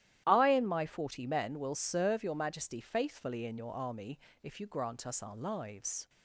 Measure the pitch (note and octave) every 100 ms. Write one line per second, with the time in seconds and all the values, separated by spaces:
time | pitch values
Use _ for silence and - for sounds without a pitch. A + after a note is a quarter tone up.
0 | _ _ - G#3+ C#4 C4 A3 E3 D#3 -
1 | D3 - B2+ D3+ A2+ D3 C3+ C#3 - F3
2 | F#3+ A3 G3 D3+ D3+ D3+ - A#2 - -
3 | - - C3 A#2+ A#2 A2+ A#2 - B2+ A2+
4 | G2+ C#3+ - _ C#3+ - G#3 D3+ A#2+ A#2+
5 | B2 A#2+ G#2+ G#2 E3 G#3+ A2 G2+ - -
6 | - _